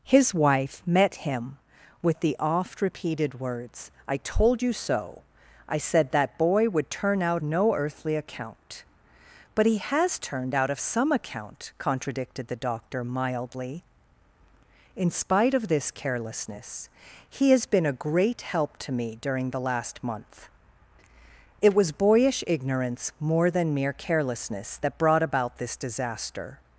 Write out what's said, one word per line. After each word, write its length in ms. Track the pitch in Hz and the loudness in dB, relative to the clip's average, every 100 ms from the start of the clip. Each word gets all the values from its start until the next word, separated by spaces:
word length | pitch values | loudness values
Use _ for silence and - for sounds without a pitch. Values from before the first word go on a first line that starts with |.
His 300 | - 269 254 | 6 6 6
wife 480 | 175 147 135 139 - | 4 4 4 0 -6
met 300 | 175 175 196 | 0 4 4
him, 420 | - 156 127 120 139 _ - - _ | 2 -4 -4 -6 -14 _ -20 -20 _
with 180 | 170 156 | -2 0
the 160 | 160 - | -2 0
oft 420 | 156 170 185 - | 0 0 -2 -4
repeated 580 | 190 - 170 151 147 127 | -4 -2 -4 -2 -2 -2
words, 520 | 127 120 120 - - _ - | -6 -6 -8 -16 -20 _ -6
"I 100 | 143 | -6
told 460 | - - 208 247 | 0 4 4 4
you 120 | 247 | 0
so; 500 | 220 - 117 92 - _ _ - - - | -2 -2 -2 -2 -16 _ _ -20 -20 -6
I 100 | 151 | -6
said 340 | - 165 143 | 2 2 4
that 260 | 147 135 - | 2 0 2
boy 320 | 165 202 226 | 2 4 2
would 200 | 170 139 | 0 -2
turn 320 | - 202 202 | -4 -2 0
out 200 | 170 170 | 0 0
no 340 | 151 165 220 | 0 2 2
earthly 400 | - 147 - 156 | 2 -2 -4 -2
account." 680 | 156 - - 113 110 _ - - _ _ - - - - | -2 -4 -10 -12 -12 _ -20 -20 _ _ -20 -20 -20 -6
"But 120 | - 214 | 2 2
he 100 | 220 | 2
has 420 | - 294 349 - | 0 0 0 -2
turned 360 | - 135 127 | -6 -4 -2
out 160 | 139 131 | 0 0
of 80 | 139 | -2
some 340 | - 226 285 | -4 0 0
account," 600 | 294 - 117 104 - - _ | 0 -2 -12 -12 -16 -20 _
contradicted 680 | - 131 - 131 127 - 120 | -2 -2 -4 -6 -6 -8 -8
the 100 | 117 | -4
doctor 480 | 127 113 _ 131 | -4 -4 _ -6
mildly. 760 | 120 127 127 127 123 127 127 160 _ _ _ _ _ _ _ _ _ _ _ - | -4 -4 -2 -4 -6 -8 -10 -10 _ _ _ _ _ _ _ _ _ _ _ -2
"In 140 | 175 | -2
spite 420 | - - 190 247 | -2 0 4 4
of 160 | 262 208 | 2 2
this 220 | 151 - | 0 0
carelessness, 1000 | - 143 123 110 - - 104 - - - _ - - - | -8 -4 -4 -6 -10 -10 -12 -14 -16 -18 _ -20 -20 -20
he 220 | - 269 | 0 6
has 160 | 262 - | 6 6
been 180 | 196 | 2
a 80 | 160 | 2
great 480 | 127 151 165 208 240 | 0 0 2 2 0
help 380 | - 175 147 _ | -4 -2 -2 _
to 140 | - | -6
me 240 | 123 117 113 | -4 -4 -4
during 340 | 139 131 131 | -4 -2 -2
the 100 | 131 | -4
last 420 | 127 123 117 - | -2 -4 -6 -8
month. 460 | 127 107 - - - _ _ _ _ - _ - - - _ _ | -6 -8 -12 -20 -20 _ _ _ _ -20 _ -20 -20 -20 _ _
It 140 | 208 | 4
was 160 | 196 175 | 4 0
boyish 520 | - 202 226 262 - - | 2 4 6 4 0 -2
ignorance 680 | 160 131 131 123 123 - _ | -2 0 -2 -2 -4 -10 _
more 320 | 151 160 175 | 0 2 2
than 240 | 175 165 | 2 0
mere 180 | 143 139 | 0 -2
carelessness 840 | 135 - 160 135 120 - 101 107 - | -4 -2 0 0 -4 -6 -10 -10 -6
that 200 | 143 - | -6 2
brought 240 | 160 160 | 4 4
about 360 | 156 135 123 - | 2 0 -2 -4
this 180 | 120 - | -8 -6
disaster. 840 | 131 113 123 110 - - 87 - _ | -6 -4 -6 -6 -10 -10 -12 -14 _